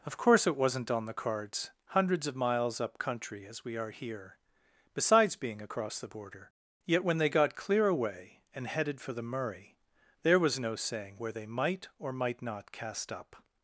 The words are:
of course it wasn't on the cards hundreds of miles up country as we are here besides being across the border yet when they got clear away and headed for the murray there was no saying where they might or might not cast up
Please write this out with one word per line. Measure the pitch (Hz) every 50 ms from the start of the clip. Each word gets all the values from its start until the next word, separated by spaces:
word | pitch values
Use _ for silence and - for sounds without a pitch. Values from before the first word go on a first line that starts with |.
| -
of | 147 -
course | - - 240 233 202 -
it | 180 147
wasn't | 139 131 131 123 131 120 -
on | 123 117 110
the | 110 110
cards | - - 120 110 104 107 107 - - - - _ _ _
hundreds | - - 196 190 180 185 165 143
of | 147 127
miles | 131 127 123 123 120 120 120 113 -
up | 120 113 _
country | - - 139 123 113 - - 110 101 98
as | 98 113 - -
we | 123 113
are | 113 113 110
here | 98 - 135 117 110 101 95 95 - _ _ _ _ _ _ _ _ _ _ _ _
besides | 139 - - 214 226 220 190 -
being | - 143 117 107 107
across | 107 104 - 123 107 107 - -
the | -
border | 104 - 107 104 98 - 95 - - _ _ _ _ _ _ _
yet | - 165 180 190
when | 180 165 160
they | 156 151
got | - 160 147 135 -
clear | - - - 196 214 214
away | 202 175 135 117 104 95 90 92 - - _ _ _ -
and | 139 127
headed | 113 - 156 151 147 143 127
for | - - 120
the | 117
murray | 117 117 123 135 131 113 95 90 101 - _ _ _ _ _ _ _ _ _ _ _
there | 160 175 185
was | 170 147 117 135
no | 123 113 113
saying | - - - 123 107 101 98 98
where | 104 117 113 110
they | 113 107
might | 107 117 123 135 165 190 185 - - _
or | _ - 135 127
might | 131 127 123 120 -
not | 123 120 107 101 - -
cast | - - 117 113 101 - - -
up | - 92 90 _ - - _ _ _ _